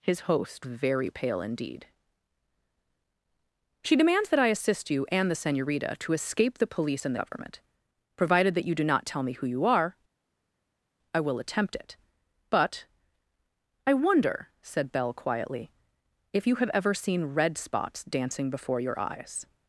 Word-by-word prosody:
His 180 -2 0
host 160 -5 -1
very 130 +2 -1
pale 125 - -3
indeed. 115 +3 -7 2.0
"She 315 - +5
demands 350 +7 +5
that 310 -4 +5
I 250 - +7
assist 215 -1 0
you 135 -2 0
and 190 0 +3
the 165 - 0
senorita 145 -1 -1
to 165 - -3
escape 220 +10 +1
the 230 - +3
police 145 -8 -2
and 130 -3 -1
government. - - -8 0.6
Provided 180 +1 +5
that 175 -1 0
you 170 - 0
do 155 -1 0
not 145 -3 +3
tell 135 - -4
me 125 -1 -2
who 130 - -8
you 130 - 0
are, 185 -8 +4 1.2
I 165 - +2
will 140 -5 -1
attempt 210 -2 -2
it. - - -10 0.5
But" 480 -1 +2 1.0
"I 275 - +6
wonder," 345 +9 +3
said 135 -3 -3
Bell 125 -3 -1
quietly, - - -5 0.6
"if 200 +2 0
you 250 +1 +4
have 250 0 +1
ever 200 0 +2
seen 175 -7 -2
red 155 0 +2
spots - - -4
dancing 135 0 -3
before 130 -2 -3
your 125 +1 -3
eyes." - - -6
165 Hz, 155 wpm, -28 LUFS, 135-205 Hz, 2.0 s, I